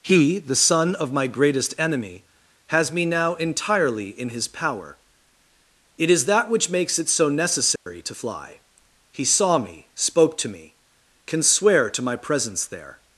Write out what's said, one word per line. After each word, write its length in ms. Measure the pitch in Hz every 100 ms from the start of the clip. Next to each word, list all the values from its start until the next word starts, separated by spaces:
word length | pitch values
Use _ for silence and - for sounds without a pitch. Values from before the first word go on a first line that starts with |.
He, 380 | - 185 143 196
the 160 | 143
son 400 | 131 - 165 170
of 180 | 190 143
my 140 | 139 131
greatest 480 | 107 143 135 123 -
enemy, 460 | 160 139 101 90 _ _ _ _ _
has 240 | 156 147
me 140 | 170
now 300 | 170 170 165
entirely 720 | 170 165 151 - 208 147 110 98
in 200 | 104 123
his 180 | 117 -
power: 500 | - 160 113 76 - _ _ _ _ _ _ _ _ _
it 140 | - 165
is 160 | 170
that 240 | 131 208 -
which 220 | 226 -
makes 260 | 180 175 -
it 100 | 165
so 220 | - 151
necessary 720 | 147 175 - 113 - 90 87
to 140 | -
fly; 480 | 110 120 87 69 - _ _ _ _ _
he 140 | -
saw 340 | 131 - 190 160
me, 300 | 98 80 _
spoke 420 | - - 165 156 -
to 100 | 120
me, 280 | 90 78 _ _ _ _ _ -
can 160 | 160
swear 460 | 151 - 202 175 110
to 120 | -
my 140 | 127
presence 500 | 120 - 147 120 95
there." 360 | - 90 71 - _